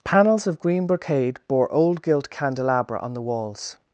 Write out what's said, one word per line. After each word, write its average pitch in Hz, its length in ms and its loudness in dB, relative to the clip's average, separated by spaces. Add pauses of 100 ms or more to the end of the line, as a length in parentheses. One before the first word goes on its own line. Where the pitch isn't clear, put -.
Panels 208 440 4
of 165 120 -4
green 180 280 0
brocade 143 600 -2
bore 131 240 2
old 165 300 2
gilt 147 280 0
candelabra 131 720 -2
on 123 120 -8
the 120 80 -8
walls. 113 560 -8 (160)